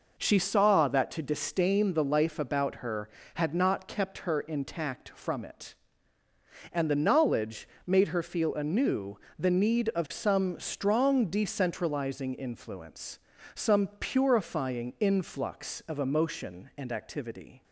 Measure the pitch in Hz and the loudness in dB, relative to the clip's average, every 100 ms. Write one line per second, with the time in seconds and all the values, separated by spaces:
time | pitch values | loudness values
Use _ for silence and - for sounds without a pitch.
0 | _ _ - 202 - 214 208 190 143 131 | _ _ 2 2 4 4 6 6 4 2
1 | - - 139 147 - - 180 202 208 156 | 0 -4 -4 -2 -2 0 2 4 2 2
2 | 139 151 160 - 135 143 139 - 123 107 | 2 2 2 0 -2 0 -2 -4 -6 -6
3 | 104 - - - 160 170 185 190 - - | -6 -16 -14 -4 -2 2 2 0 -4 -4
4 | 190 - - 151 - 151 135 - 151 127 | -4 -4 -2 -2 -2 -4 -4 -4 -6 -6
5 | - - - 135 90 - - - _ _ | -14 -8 -4 -4 -6 -14 -18 -18 _ _
6 | _ _ _ _ _ - - 175 160 147 | _ _ _ _ _ -20 -6 -2 2 2
7 | 165 277 277 127 110 113 - - - 185 | 4 4 4 2 0 -6 -16 -14 2 4
8 | 185 175 160 175 160 147 147 196 269 123 | 4 0 -2 -2 0 0 0 2 2 0
9 | 98 98 - - 180 180 208 233 220 - | -4 -10 -18 -2 2 2 2 2 0 -2
10 | - - 214 196 190 175 - - 202 220 | -4 -2 0 2 0 -4 -8 -2 0 2
11 | 269 269 190 196 208 - 180 - 170 147 | 4 2 2 0 -2 0 0 0 -2 0
12 | 135 131 131 127 131 113 - 95 80 - | -4 -4 -6 -4 -6 -8 -8 -10 -10 -10
13 | - - _ - - - - 202 196 - | -10 -12 _ -20 -18 -4 2 2 2 -4
14 | - 262 269 240 - 165 131 120 123 - | -2 2 4 2 2 -4 -2 -2 -6 0
15 | 202 196 - 139 107 - - - - 147 | 2 2 -2 -4 -6 -6 -8 -8 -6 -2
16 | 135 151 - - 104 90 127 - 127 113 | 0 2 0 -2 -8 -10 -14 -10 -6 -6
17 | - 151 117 104 71 107 _ | -6 -8 -8 -10 -14 -20 _